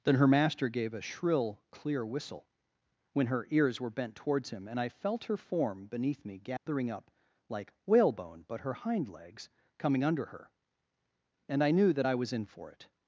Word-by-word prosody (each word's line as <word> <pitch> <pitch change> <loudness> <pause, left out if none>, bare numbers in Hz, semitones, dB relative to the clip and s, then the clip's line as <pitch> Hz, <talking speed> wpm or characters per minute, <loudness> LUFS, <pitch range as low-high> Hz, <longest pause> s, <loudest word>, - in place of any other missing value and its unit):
Then 145 - +6
her 140 +1 +7
master 145 0 +5
gave 115 -1 -3
a 110 - -7
shrill, 130 - 0
clear 145 -5 -3
whistle, 135 +7 -7 0.7
when 140 -3 +3
her 125 -2 -2
ears 150 -6 +4
were 125 -1 -4
bent 115 -1 -6
towards 140 0 -1
him, 100 -4 -10
and 120 +3 -5
I 120 0 -1
felt 205 - -4
her 215 - -1
form 110 - -2
beneath 130 +6 -3
me 100 -2 -10
gathering 125 - -4
up 115 - -9 0.4
like 100 -2 -8
whalebone, 90 - +4
but 115 0 -7
her 130 -2 -3
hind 210 - -2
legs 85 +1 -15 0.3
coming 135 -3 +2
under 150 -4 +1
her, - - -17 1.0
and 140 +1 +3
I 145 - +5
knew 190 +3 +7
that 135 -3 +1
I 130 -1 +3
was 125 0 -2
in 110 -3 -2
for 100 - -16
it. - - -21
130 Hz, 195 wpm, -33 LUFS, 115-150 Hz, 1.0 s, her